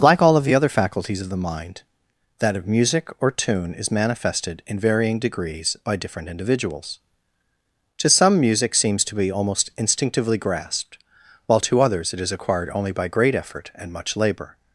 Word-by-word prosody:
Like 155 +5 +8
all 165 -2 +7
of 150 -2 +3
the 135 - +4
other 145 +2 +4
faculties 100 -2 -2
of 95 - -9
the 95 - -6
mind, 85 0 -8 0.6
that 110 -3 +1
of 95 -2 -8
music 120 +9 +1
or 130 - +3
tune 95 -9 -3
is 110 +1 -4
manifested 105 -6 -2
in 105 -3 -7
varying 110 +1 +1
degrees 80 -8 -3
by - - -2
different - - -10
individuals. 120 +8 -4 1.0
To 155 - +2
some 185 +5 +8
music 115 -3 +2
seems 105 -2 +4
to - - -8
be 95 -2 -1
almost 100 +1 -1
instinctively 115 0 0
grasped, - - -4 0.5
while 110 -1 +4
to 125 +4 +2
others 95 -11 +1
it 90 - -8
is 90 - -2
acquired 90 -2 -3
only 100 -1 -3
by 90 -1 -4
great 120 +8 +2
effort - - -7
and 85 - -14
much 85 +4 -5
labor. 105 -2 -2
110 Hz, 180 wpm, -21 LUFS, 95-120 Hz, 1.0 s, Like